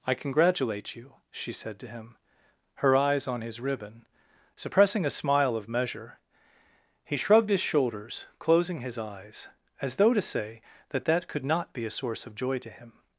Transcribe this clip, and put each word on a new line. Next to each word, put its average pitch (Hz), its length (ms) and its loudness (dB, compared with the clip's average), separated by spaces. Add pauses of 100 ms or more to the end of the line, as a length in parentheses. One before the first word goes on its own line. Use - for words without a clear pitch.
"I 131 100 2
congratulate 135 800 0
you," 123 200 -18 (140)
she - 220 -8
said 107 280 -8
to 127 80 -12
him, 117 300 -14 (580)
her 135 200 4
eyes 143 320 2
on 123 140 -4
his 113 180 -8
ribbon. 117 460 -6 (500)
Suppressing 196 500 4
a 143 40 2
smile 143 460 2
of 107 120 -4
measure, 120 520 -4 (840)
he 143 140 -4
shrugged 208 320 6
his 202 120 2
shoulders, 113 640 -2 (120)
closing 170 400 2
his 120 180 -8
eyes, 107 520 -10 (320)
as 135 160 -4
though 220 160 6
to 226 80 2
say 113 400 -4 (280)
that 135 160 -4
that 170 220 2
could 139 180 -6
not 160 300 -2
be 113 120 -4
a 107 40 -4
source - 360 -4
of 110 100 -14
joy 127 240 -2
to 113 100 -12
him. 117 300 -20 (180)